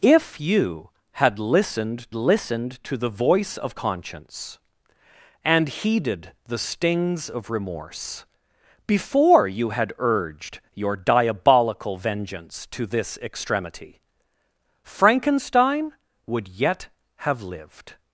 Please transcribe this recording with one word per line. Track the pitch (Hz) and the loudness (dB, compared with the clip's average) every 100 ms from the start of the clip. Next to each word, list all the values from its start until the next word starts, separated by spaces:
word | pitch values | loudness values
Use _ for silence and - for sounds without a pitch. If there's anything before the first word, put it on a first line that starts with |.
If | 233 311 - - | 8 6 4 -8
you | 147 208 104 80 80 _ _ | 0 2 2 -4 -14 _ _
had | - 131 104 | 2 2 2
listened | 107 160 208 - 110 120 - | 2 2 2 -4 -4 -6 -8
listened | 113 127 214 - 117 123 127 | -2 2 2 0 -6 -6 -10
to | - 123 | -8 -4
the | 120 | -4
voice | 101 123 196 196 - | 0 2 2 0 -8
of | 123 | -8
conscience, | - 110 90 - 80 - - - - _ _ _ _ _ _ _ _ | -4 -4 -4 -8 -16 -16 -16 -16 -18 _ _ _ _ _ _ _ _
and | 160 165 151 | 0 2 0
heeded | - 214 220 139 90 - _ - | -2 -2 0 -2 -6 -10 _ -8
the | 120 | -8
stings | - - 170 170 175 170 - | -6 -2 0 0 -2 -4 -8
of | 120 107 | -10 -4
remorse, | 113 95 82 76 - - - - _ _ _ _ _ - | -6 -4 -8 -12 -14 -14 -14 -18 _ _ _ _ _ -2
before | 208 - 277 320 330 98 | -2 0 2 6 6 6
you | 98 113 | -2 -2
had | 107 110 - | -2 -4 -2
urged | 123 110 82 73 - - _ - | 0 0 -2 -10 -18 -18 _ -6
your | 101 101 | -4 -2
diabolical | 90 120 117 101 - 127 117 107 110 95 | 2 4 2 2 6 6 4 -2 -6 -4
vengeance | 107 104 98 92 82 - - | -4 -4 -6 -10 -14 -18 -14
to | - 110 | -8 -4
this | 117 98 - | -2 -4 -10
extremity, | 117 - - 104 87 - 78 _ _ _ _ _ _ _ _ _ | -12 -10 -4 -4 -4 -14 -20 _ _ _ _ _ _ _ _ _
Frankenstein | - - 220 254 294 277 - 247 254 294 311 _ _ _ - | -20 4 4 4 2 0 2 2 4 0 -6 _ _ _ -6
would | 117 92 | -6 -6
yet | 92 143 185 - _ _ _ | -2 -2 -2 -10 _ _ _
have | 147 123 | -6 -4
lived. | 95 85 76 - - - _ | -8 -12 -14 -20 -20 -20 _